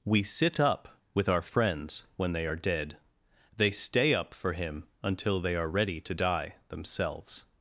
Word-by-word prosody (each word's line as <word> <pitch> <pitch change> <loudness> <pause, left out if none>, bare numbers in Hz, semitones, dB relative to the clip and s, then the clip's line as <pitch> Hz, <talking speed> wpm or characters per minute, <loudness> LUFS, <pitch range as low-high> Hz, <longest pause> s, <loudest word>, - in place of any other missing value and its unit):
We 105 -1 +4
sit 160 +10 +2
up 145 -1 +3 0.2
with 100 -1 +2
our 90 -2 +3
friends 90 -11 0
when 90 -2 -1
they 80 -1 -2
are 80 0 -2
dead; 75 -3 -2 0.6
they 105 -2 +5
stay 100 - +4
up - - -1
for 90 -2 -3
him 80 -3 -6
until 95 0 0
they 90 -1 0
are 85 -1 -1
ready 95 -2 0
to 90 - -6
die 90 -1 -1
themselves. - - -4
90 Hz, 175 wpm, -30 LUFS, 80-100 Hz, 0.6 s, they